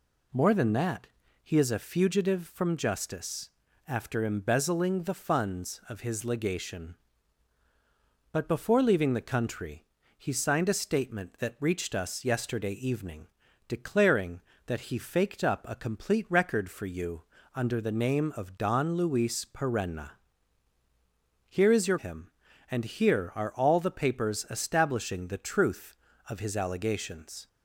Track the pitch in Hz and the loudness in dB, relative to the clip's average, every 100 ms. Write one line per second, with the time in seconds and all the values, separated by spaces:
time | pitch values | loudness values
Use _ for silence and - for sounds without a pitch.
0 | _ _ _ 127 170 208 113 110 180 113 | _ _ _ 2 4 6 4 2 0 -4
1 | - _ _ _ - 156 127 104 - 170 | -12 _ _ _ 0 2 4 0 -2 2
2 | 190 190 185 190 165 - 175 165 120 95 | 4 4 0 -2 -4 -2 -2 0 0 -2
3 | - - - - - _ _ _ - 120 | -6 -8 -10 -10 -12 _ _ _ -6 -6
4 | - 117 110 104 98 123 147 170 180 190 | -2 -2 0 0 2 2 2 0 0 0
5 | 170 180 - 151 101 92 90 - - 110 | -4 -6 0 0 0 -4 -8 -12 -12 -8
6 | 120 110 117 117 107 90 - 85 82 87 | -6 -4 -4 -2 -2 -2 -6 -10 -12 -16
7 | _ _ _ _ _ _ _ _ _ _ | _ _ _ _ _ _ _ _ _ _
8 | _ _ _ 156 151 160 - 240 247 175 | _ _ _ -4 0 -2 4 4 6 4
9 | 147 117 - 123 117 - 82 73 _ _ | 4 2 0 0 0 -4 -10 -12 _ _
10 | _ _ - 127 - 147 180 190 - 143 | _ _ -6 -2 2 2 2 0 0 0
11 | 127 107 92 _ 120 - 147 180 - 104 | 0 -6 -10 _ -6 -2 0 0 -2 -4
12 | 90 - 123 113 - 113 98 101 131 117 | -4 -4 -2 -2 -2 -4 -4 -4 -4 -4
13 | 95 78 82 _ _ _ _ 120 - 202 | -6 -12 -20 _ _ _ _ -8 0 4
14 | 202 123 87 87 _ _ - 120 - 120 | 6 4 0 -10 _ _ -6 -6 -4 -8
15 | - 170 196 - 156 101 - 113 120 110 | -2 0 0 0 -2 -2 -6 -8 -6 -8
16 | - 220 196 175 175 113 92 - 98 90 | 0 0 2 0 2 -2 -2 -8 -8 -4
17 | 87 82 _ _ _ - 123 117 110 110 | -4 -6 _ _ _ -4 0 0 0 0
18 | 120 139 151 131 95 95 104 123 156 170 | 2 2 0 -4 -10 -4 0 2 0 0
19 | 175 127 117 - - - 131 117 92 80 | 2 2 2 -2 -8 -4 0 0 0 -4
20 | 76 - _ _ _ _ _ _ _ _ | -10 -18 _ _ _ _ _ _ _ _
21 | _ _ _ _ _ - 202 226 185 180 | _ _ _ _ _ 4 6 6 4 0
22 | 90 80 85 _ _ - - 127 113 - | -2 -10 -14 _ _ -20 -4 -4 -4 2
23 | 220 123 87 110 107 - 139 170 175 - | 4 4 0 -4 -4 2 4 4 0 0
24 | 139 127 110 104 - 117 - 165 160 120 | 0 2 -2 -2 -6 -8 0 2 2 0
25 | - 92 90 98 - - 151 - - _ | -4 -6 -6 -8 -2 2 2 0 -12 _
26 | _ _ - 101 107 101 92 92 110 104 | _ _ -12 -6 -4 -2 -2 -2 -2 -2
27 | - 82 - - - _ | -6 -12 -14 -16 -18 _